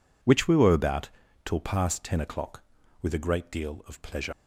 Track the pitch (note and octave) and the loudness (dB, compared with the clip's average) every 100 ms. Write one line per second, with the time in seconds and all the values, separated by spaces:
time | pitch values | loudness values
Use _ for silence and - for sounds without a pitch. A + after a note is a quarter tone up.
0 | _ _ - C3 - E3 G#2+ D#2+ D2 C#2 | _ _ 4 4 4 6 6 6 2 -4
1 | - - _ _ - E2 - G2 F2+ - | -8 -20 _ _ -6 -6 -4 -2 -2 -4
2 | - E2+ D2 - D2 - _ _ _ _ | -4 -4 -4 -8 -10 -14 _ _ _ _
3 | E2+ D#2+ D#2 E2+ - E2 D2+ D2+ - - | -4 -4 -2 -2 -2 -8 -8 -10 -16 -18
4 | - D2 D2+ - | -12 -10 -8 -12